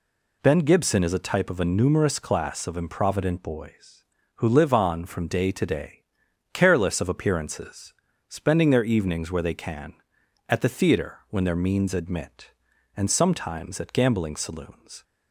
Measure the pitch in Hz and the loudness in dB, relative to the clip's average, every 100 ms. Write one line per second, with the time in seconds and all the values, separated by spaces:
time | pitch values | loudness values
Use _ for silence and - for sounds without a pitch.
0 | _ _ _ _ 131 170 147 180 - 107 | _ _ _ _ 4 4 4 4 4 2
1 | 85 90 - 98 92 90 87 92 131 156 | 2 -2 -2 -2 -2 -2 0 2 4 4
2 | 151 - - 92 73 - - 85 85 - | 2 -2 -2 -2 -2 -8 -8 -8 -8 0
3 | 101 98 92 87 - 76 73 _ - _ | 0 0 -2 -4 -8 -10 -12 _ -20 _
4 | _ _ _ _ 117 131 160 120 92 82 | _ _ _ _ 2 4 4 4 2 -2
5 | 87 - 85 92 95 - 87 76 71 - | -8 -8 -4 0 -2 -2 -4 -4 -6 -18
6 | _ _ _ _ _ - 185 160 90 - | _ _ _ _ _ 2 4 6 2 0
7 | 92 - 101 87 76 - - - - _ | -4 -2 -2 -2 -4 -10 -14 -18 -20 _
8 | _ _ _ - - 160 156 127 110 113 | _ _ _ -4 2 4 6 4 4 2
9 | 95 82 82 90 85 80 - 76 73 - | 2 -2 -2 -2 -2 -4 -8 -10 -14 -18
10 | _ _ _ _ - - 127 - 180 101 | _ _ _ _ -4 -2 -2 0 2 2
11 | - - _ 104 92 85 92 98 98 90 | 0 -12 _ -2 0 0 0 0 0 -4
12 | 85 90 67 _ - _ _ _ _ - | -4 -8 -8 _ -20 _ _ _ _ -6
13 | 101 - 180 165 - 82 78 92 - - | -2 2 0 0 -6 -10 -10 -10 -4 0
14 | 127 101 78 76 - 78 90 - _ - | 2 0 -4 -6 -10 -10 -14 -20 _ -20
15 | _ _ _ | _ _ _